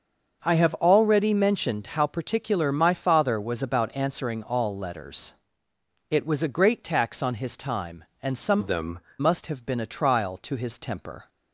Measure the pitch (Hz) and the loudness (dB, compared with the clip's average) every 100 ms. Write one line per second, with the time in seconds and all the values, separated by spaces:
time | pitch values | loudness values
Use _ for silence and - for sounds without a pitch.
0 | _ _ _ _ 160 165 165 - 170 202 | _ _ _ _ 2 4 4 4 6 6
1 | 214 208 214 208 202 202 - 104 - 160 | 6 4 4 2 2 2 -2 -4 -6 -2
2 | 151 - - 226 - 190 147 143 170 180 | -2 -2 -4 -4 0 0 2 2 2 2
3 | 180 160 131 110 107 117 135 127 113 135 | 4 4 4 0 -2 -4 -2 0 0 -2
4 | 135 - 123 113 107 123 110 98 92 82 | -4 -2 -4 -4 -4 -2 -2 -4 -8 -8
5 | 71 - - _ _ _ _ _ _ _ | -12 -12 -14 _ _ _ _ _ _ _
6 | _ 151 139 147 151 143 196 240 - 151 | _ -2 0 -2 -2 2 2 2 -2 0
7 | 117 - 131 113 123 - 143 113 85 85 | 0 -2 -4 -2 -6 -8 -4 -4 -4 -12
8 | - _ 131 131 - 202 98 87 80 85 | -20 _ -6 -4 0 0 0 -2 -2 -8
9 | _ - 147 175 - 135 120 123 110 - | _ -2 0 0 -6 -10 -4 -6 -6 -2
10 | 143 123 98 92 - 127 120 - - 95 | 2 2 0 -6 -8 -6 -6 -8 -8 -8
11 | - - - _ _ | -8 -16 -20 _ _